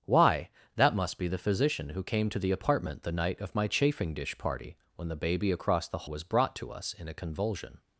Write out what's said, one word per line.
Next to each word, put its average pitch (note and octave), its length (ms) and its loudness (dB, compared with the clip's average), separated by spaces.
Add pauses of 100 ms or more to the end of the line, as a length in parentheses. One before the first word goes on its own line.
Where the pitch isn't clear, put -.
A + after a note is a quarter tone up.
"Why! G#2+ 440 4 (280)
that B2+ 180 6
must F#2 240 0
be F2+ 80 0
the F2 100 0
physician G2 520 0
who E2 120 -4
came G#2+ 300 0
to G#2+ 80 -2
the F#2+ 100 2
apartment F#2 540 0
the E2+ 80 -2
night E2+ 280 0
of G2 140 -8
my G#2+ 140 0
chafing G#2 480 0
dish C#2 200 -6
party, - 420 -4 (180)
when E2+ 140 -4
the D#2+ 120 -4
baby F2+ 300 2
across F2 360 2
the - 200 -6
was D2+ 160 -6
brought B2 320 2
to - 160 -8
us - 220 -8
in D#2+ 160 -8
a D#2 40 -8
convulsion." F#2 680 -4 (200)